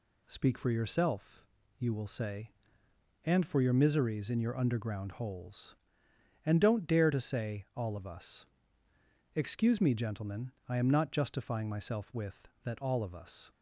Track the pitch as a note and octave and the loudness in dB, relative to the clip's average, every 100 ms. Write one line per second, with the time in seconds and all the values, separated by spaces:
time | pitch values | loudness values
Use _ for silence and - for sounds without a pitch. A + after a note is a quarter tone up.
0 | _ _ _ - C3+ B2 B2 A2+ A2 - | _ _ _ 0 0 2 -2 0 0 0
1 | F3 A#2 - - _ _ _ _ A#2+ G#2+ | 0 -2 -8 -20 _ _ _ _ -2 -2
2 | G#2+ - G#2+ G2+ A2 _ _ _ _ _ | -4 -4 -6 -6 -12 _ _ _ _ _
3 | _ _ - F#3 F3 C#3+ B2+ B2 D3+ D3 | _ _ 0 2 2 2 4 6 4 4
4 | A#2+ G#2+ G2+ A#2 A#2 B2 B2 A#2 A2 G2+ | 0 -2 -2 -2 -2 0 0 0 -4 -4
5 | G2 - A2+ F#2 F2 - - - _ _ | -6 -6 -8 -8 -12 -16 -18 -20 _ _
6 | _ _ _ _ D#3 E3 G#3 A#3 D#3+ D#3+ | _ _ _ _ 2 6 6 4 2 4
7 | D#3+ C#3+ - B2 G#2+ G#2 - - A2+ G2+ | 4 2 -2 -4 -4 -6 -10 -6 -4 -4
8 | F#2 F2 - - - _ _ _ _ _ | -8 -12 -14 -16 -18 _ _ _ _ _
9 | _ _ _ D#3 - - A3+ A3+ E3 A2 | _ _ _ -2 -2 2 4 6 4 4
10 | A2+ G2+ G#2 G#2 B2+ _ - B2 B2 D3 | -2 -4 -6 -6 -8 _ -4 2 4 4
11 | D#3+ - C#3 - - A2+ G#2+ G#2 - G#2+ | 2 0 -2 -4 -4 -4 -2 -4 -4 -6
12 | G2+ A#2 G2+ - - _ - A#2 C3+ B2+ | -4 -6 -6 -8 -20 _ -10 -6 -2 -2
13 | G2 F2 - - - _ | -2 -8 -12 -14 -16 _